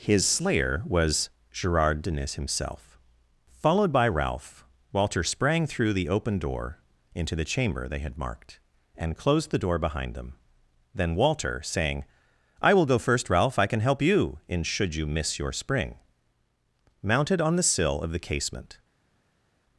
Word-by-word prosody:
His 105 -4 +4
slayer - - +2
was 80 -4 +2 0.2
Gerard 80 -4 +1
Denis 70 -4 -4
himself. - - -5 0.5
Followed 185 +5 +3
by 120 -4 +5
Ralph, 70 - -3 0.3
Walter 100 -2 0
sprang 155 - +1
through 120 -6 0
the 95 -2 -1
open 100 +1 0
door 65 -6 -6 0.3
into 85 0 -4
the 80 -1 -2
chamber 80 - -2
they 70 +2 -6
had 75 +2 -9
marked, 60 -2 -10 0.4
and 80 -1 -5
closed 150 - +1
the - - +1
door 90 -4 0
behind 75 -7 -4
them. 60 +1 -12 0.6
Then 85 -2 -1
Walter, 145 - +1
saying, 70 -3 -2 0.6
"I - - +8
will 185 -5 +6
go 130 -2 +4
first, 120 +2 +1
Ralph, 130 -2 +3
I 100 - +5
can 110 +2 -1
help 135 +6 +1
you 155 - +3
in 90 -2 -3
should 85 -1 -1
you 80 0 -3
miss 75 +1 -2
your - - -5
spring," - - -3 1.0
mounted 145 - +2
on 160 +1 +2
the 180 - +1
sill 80 - +3
of 80 - -5
the 85 +1 -6
casement. 70 0 -5
90 Hz, 160 wpm, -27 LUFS, 75-130 Hz, 1.0 s, I